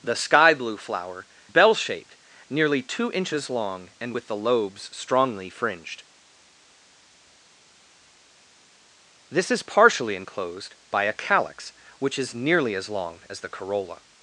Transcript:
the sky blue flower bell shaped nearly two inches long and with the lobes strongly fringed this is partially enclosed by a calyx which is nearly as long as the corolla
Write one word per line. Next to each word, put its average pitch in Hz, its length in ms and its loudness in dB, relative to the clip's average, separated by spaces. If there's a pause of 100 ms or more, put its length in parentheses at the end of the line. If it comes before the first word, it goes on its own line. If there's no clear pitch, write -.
the 117 120 -2
sky 160 400 6
blue 117 220 -6
flower 92 500 -8 (200)
bell 202 280 6
shaped - 420 -8 (320)
nearly 147 320 2
two 233 320 -4
inches 156 380 -4
long 95 400 -6 (100)
and 117 140 -8
with 117 160 -8
the 110 80 -4
lobes 104 600 -2
strongly 120 540 0
fringed 90 540 -8 (3250)
this 165 200 0
is 247 140 -2
partially 139 500 4
enclosed 92 640 -8 (160)
by 101 120 2
a 107 80 2
calyx - 600 -2 (260)
which 139 220 -2
is 123 160 -6
nearly 131 400 0
as 95 120 -6
long 92 400 -8
as 98 120 -14
the - 100 -12
corolla 95 520 -6 (200)